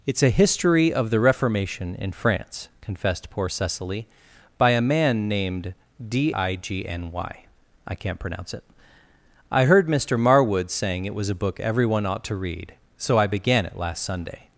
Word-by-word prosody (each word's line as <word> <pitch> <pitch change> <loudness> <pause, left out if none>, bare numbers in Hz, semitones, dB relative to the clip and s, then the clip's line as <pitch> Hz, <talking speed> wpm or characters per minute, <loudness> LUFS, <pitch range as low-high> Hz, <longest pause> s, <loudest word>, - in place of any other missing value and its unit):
"It's 135 +1 0
a 135 - +7
History 170 - +4
of 125 -6 -1
the 110 - +3
Reformation 105 -8 +1
in 95 - -5
France," - - -2
confessed 95 -2 -4
poor - - -4
Cecily, 95 +5 -5 0.5
"by 125 -1 +6
a 120 -1 +3
man 130 -5 +2
named 95 -3 -4 0.3
D 130 +7 -1
i 95 -1 -2
g 95 +1 -7
n 85 -1 -8
y. 90 0 -9 0.4
I - - -7
can't - - -7
pronounce - - -8
it. - - -11 0.9
I 130 -1 +4
heard 185 +2 +7
Mister 135 -4 +1
Marwood 115 -7 +4
saying 95 -1 -3
it 105 - -6
was 100 -1 -4
a 105 - -2
book 95 0 -4
everyone 110 -1 0
ought 95 0 -4
to 105 - -4
read, 90 -1 -8 0.2
so - - +2
I 105 - +4
began 105 +2 +2
it - - -12
last 85 -1 -5
Sunday. 90 -3 -8
105 Hz, 175 wpm, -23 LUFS, 95-125 Hz, 0.9 s, a